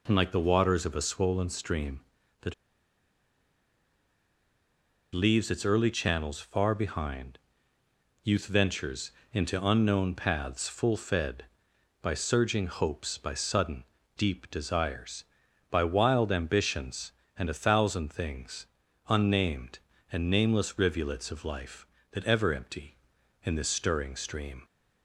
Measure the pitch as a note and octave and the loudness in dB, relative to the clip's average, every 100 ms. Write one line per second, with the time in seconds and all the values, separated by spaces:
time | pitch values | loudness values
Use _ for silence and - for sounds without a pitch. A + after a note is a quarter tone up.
0 | - G2 F2+ F#2+ E2+ F2+ F#2 F2+ - D2+ | 2 2 4 2 4 6 6 2 0 -4
1 | - - F#2 F#2 F2+ - - E2 C#2+ C2+ | -4 0 0 0 -2 -6 -4 -4 -4 -8
2 | _ _ _ _ - - _ _ _ _ | _ _ _ _ -10 -10 _ _ _ _
3 | _ _ _ _ _ _ _ _ _ _ | _ _ _ _ _ _ _ _ _ _
4 | _ _ _ _ _ _ _ _ _ _ | _ _ _ _ _ _ _ _ _ _
5 | _ F2+ G#2 A2 G#2 F2+ G2+ G#2+ A2+ - | _ 2 4 4 2 -2 2 2 2 2
6 | F#2 E2 D2+ C#2+ - G2 G2+ G#2 G2+ - | 0 0 -2 -6 -4 0 2 0 -2 -4
7 | D2+ C2+ C2 - _ _ _ _ _ _ | -6 -6 -12 -18 _ _ _ _ _ _
8 | _ _ G#2+ G2+ - G2+ F#2+ - D2 C2 | _ _ 0 0 2 4 4 0 -6 -8
9 | - - _ G#2+ F2+ F#2+ G2 A2 G#2+ G2+ | -12 -16 _ -2 -2 0 2 4 4 2
10 | F#2 F2 G2+ D#2 C2+ C2 - - A#2+ G#2+ | 0 0 0 0 -4 -8 -10 -2 -2 -2
11 | - F#2 C#2+ B1 - _ _ _ _ _ | 0 0 0 -6 -18 _ _ _ _ _
12 | F2+ - - A#2+ A2+ A2 F2+ - D#2+ D2 | -4 -4 0 2 2 0 -4 -2 -2 -2
13 | - - D#2 C#2 - G2+ E2 C2 - _ | -8 -8 -8 -6 -2 0 0 -6 -12 _
14 | _ - G#2 F2+ - D#2 D2 E2+ D#2+ C2 | _ -2 -2 -2 -8 -10 -2 -2 -2 -4
15 | - - - _ _ _ _ F2 E2+ F#2+ | -12 -16 -16 _ _ _ _ 0 2 4
16 | A#2+ B2+ G#2+ F#2 D#2+ G#2 - D#2 C2 - | 4 4 2 0 2 0 0 -4 -8 -10
17 | - _ _ - F2 D2+ A2 G#2+ G#2 F#2 | -14 _ _ -6 -4 0 4 4 4 0
18 | D2+ - D#2+ C2 B1+ - - _ _ _ | -6 -6 -6 -8 -12 -16 -16 _ _ _
19 | - G#2+ G2+ G2 F#2 C#2 B1+ - _ _ | 0 2 4 4 2 -2 -10 -18 _ _
20 | _ E2+ F2 G2 A2 A2 F#2+ - F#2 D#2+ | _ -2 2 4 4 2 0 2 2 2
21 | C#2+ C2+ - D#2 D#2+ C#2+ C#2 - - _ | -4 -4 -8 -8 -8 -8 -10 -16 -20 _
22 | _ G2 A2 A2+ G2+ C#2 - - D2 _ | _ -6 0 2 2 0 -6 -14 -14 _
23 | _ _ _ _ - D#2 - - G2 D#2 | _ _ _ _ -4 -2 -2 -2 0 0
24 | C#2 C2+ - D2+ C#2+ C2 - _ _ _ | -2 -8 -8 -8 -10 -14 -20 _ _ _